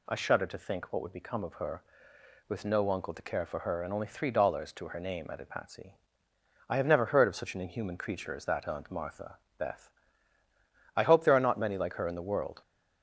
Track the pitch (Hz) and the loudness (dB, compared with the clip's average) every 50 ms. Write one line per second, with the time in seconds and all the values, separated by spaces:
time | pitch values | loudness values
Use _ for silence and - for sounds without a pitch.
0 | _ - 110 - - - 131 107 95 92 - - - - 101 90 - - - 92 | _ -4 -4 -4 4 4 4 4 4 -2 -6 -10 -6 -4 -6 -6 -4 -4 -4 -4
1 | 67 90 92 - - - - 110 95 82 - - 87 76 80 85 _ _ - - | -4 -4 -10 -12 -8 -6 -4 -4 -4 -6 -6 -4 -4 -4 -4 -8 _ _ -20 -20
2 | - - - - - - - - _ _ 104 92 - 104 107 107 101 101 95 95 | -20 -20 -20 -20 -20 -20 -20 -20 _ _ -8 -4 -2 2 2 2 2 2 0 -2
3 | 90 - 80 - - - - 95 85 - - 85 - 104 87 85 87 90 101 104 | -2 -6 -10 -10 -8 -4 -2 -2 -2 -2 -4 -4 -2 -2 -2 -2 -2 -4 -4 -4
4 | 107 104 - - 156 139 110 113 101 98 78 71 78 - - - 90 80 - 85 | -4 -6 -6 -4 -4 0 4 6 4 4 4 0 -8 -8 -10 -10 -10 -8 -8 -6
5 | 90 95 92 85 78 - 73 - 67 - - - - - - - - 92 - _ | -6 -4 -6 -6 -6 -10 -10 -12 -12 -10 -10 -10 -10 -10 -18 -18 -18 -18 -20 _
6 | _ _ _ _ _ _ _ _ _ _ _ _ - - 120 131 135 147 156 131 | _ _ _ _ _ _ _ _ _ _ _ _ -6 -2 0 0 6 6 6 6
7 | 117 - - 139 123 101 92 - - - - 95 92 90 - 120 110 92 90 90 | 6 6 8 6 6 6 4 -4 -8 -6 -6 -6 -6 -6 -4 -4 -4 -4 -6 -6
8 | - - 95 82 - - 71 69 - - 82 71 - 85 78 73 69 - 92 85 | -6 -6 -6 -6 -6 -8 -8 -6 -2 -2 -2 -2 -2 -4 -6 -6 -6 -6 -6 -6
9 | 78 71 - - - - - _ _ _ _ _ 76 62 - - - - _ _ | -6 -6 -8 -12 -16 -16 -16 _ _ _ _ _ -6 -6 -6 -10 -14 -20 _ _
10 | _ _ _ _ _ _ _ _ _ _ _ _ _ _ _ _ _ - _ 110 | _ _ _ _ _ _ _ _ _ _ _ _ _ _ _ _ _ -4 _ 0
11 | 107 127 165 160 165 160 139 127 131 123 - - 110 104 98 95 87 90 - - | 6 6 6 6 8 6 6 6 6 2 2 2 0 -2 0 0 -2 -2 -2 -2
12 | 95 85 87 87 85 98 104 90 69 - - - _ _ _ _ _ _ _ _ | -4 -2 -2 -4 -4 -2 -2 -2 -2 -4 -8 -14 _ _ _ _ _ _ _ _